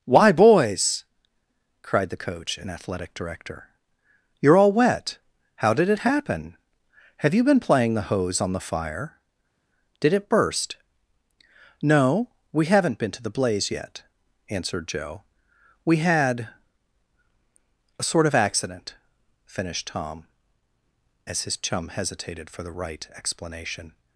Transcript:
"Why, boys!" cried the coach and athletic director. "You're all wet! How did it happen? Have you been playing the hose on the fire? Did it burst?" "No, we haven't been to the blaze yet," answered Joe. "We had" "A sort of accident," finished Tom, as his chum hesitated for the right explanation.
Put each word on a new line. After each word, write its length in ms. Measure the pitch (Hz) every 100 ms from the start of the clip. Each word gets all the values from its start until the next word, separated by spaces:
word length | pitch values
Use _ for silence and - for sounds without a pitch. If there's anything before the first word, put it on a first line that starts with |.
"Why, 260 | - 135 208
boys!" 720 | 160 220 202 117 90 - - _ _ _ _ _ _ _ _
cried 260 | - 107 92
the 140 | -
coach 340 | - 87 - -
and 140 | -
athletic 420 | 85 - 90 87
director. 560 | - 85 82 - - - _ _ _ _ _ _ _
"You're 180 | 139 180
all 140 | 202
wet! 480 | 202 240 - - - _ _ _ -
How 160 | 110
did 160 | 113 180
it 100 | 208
happen? 580 | 240 285 - 85 80 - _ _ _ _ _ _
Have 180 | 147
you 80 | 196
been 160 | 254 277
playing 340 | - 143 117
the 160 | 110 -
hose 320 | 101 90 92
on 140 | 92
the 120 | 92 -
fire? 540 | 82 80 78 147 _ _ _ _ _ _ _ _ _
Did 140 | 151
it 160 | 196 202
burst?" 480 | 214 - - - - _ _ _ _ _ _ _ _ - _
"No, 500 | 147 151 131 175 240 _ _
we 120 | 151 156
haven't 320 | 202 175 110
been 140 | 104
to 100 | -
the 80 | 107
blaze 400 | 131 127 101 -
yet," 340 | 73 - - _ _ _ _ _
answered 400 | 98 82 90 80
Joe. 360 | 76 76 90 _ _ _ _ _ _
"We 140 | - 165
had" 500 | 175 160 131 120 113 _ _ _ _ _ _ _ _ _ _ _ _ _ _ -
"A 40 |
sort 220 | - 170 156
of 80 |
accident," 640 | 135 101 - 95 90 - - _ _ _ _
finished 440 | _ - 90 85 -
Tom, 380 | 92 78 80 80 _ _ _ _ _ _ _ _ _ -
as 160 | 92
his 160 | - -
chum 320 | - 98 85
hesitated 600 | - 95 92 - 85 78
for 140 | -
the 80 | 87
right 400 | 85 85 78 -
explanation. 840 | - - - 85 82 82 - 82 _ _